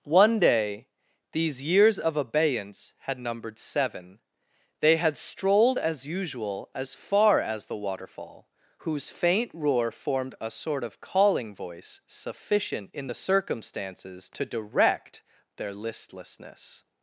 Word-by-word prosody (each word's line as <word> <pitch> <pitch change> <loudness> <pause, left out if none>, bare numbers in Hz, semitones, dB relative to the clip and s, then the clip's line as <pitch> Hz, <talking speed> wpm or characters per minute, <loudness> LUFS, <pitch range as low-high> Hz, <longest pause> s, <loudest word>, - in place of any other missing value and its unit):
One 200 +9 +7
day, 105 - +3 0.4
these 155 -5 -1
years 200 +8 +6
of 165 -2 0
abeyance 130 -7 0
had 135 -2 -4
numbered 115 -2 -6
seven, 105 -9 -3 0.6
they 160 +1 +7
had 160 -2 +2
strolled 210 - +3
as 155 - -2
usual 130 - -4
as 130 0 -4
far 205 +1 +4
as 110 -1 -4
the - - -5
waterfall, 95 -2 -8 0.3
whose 150 -4 -3
faint 190 +7 +2
roar 140 -7 +1
formed 130 0 -3
a 110 - -5
sort 140 0 -2
of 115 - -9
calling 190 - +2
voice 85 -3 -10
sufficient 205 - -3
in 135 -2 -7
the 120 - -5
circumstances 95 - -2
to - - -4
direct 110 -2 +1 0.4
their 100 - -5
listlessness. 110 +3 -9
135 Hz, 125 wpm, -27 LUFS, 110-170 Hz, 0.6 s, One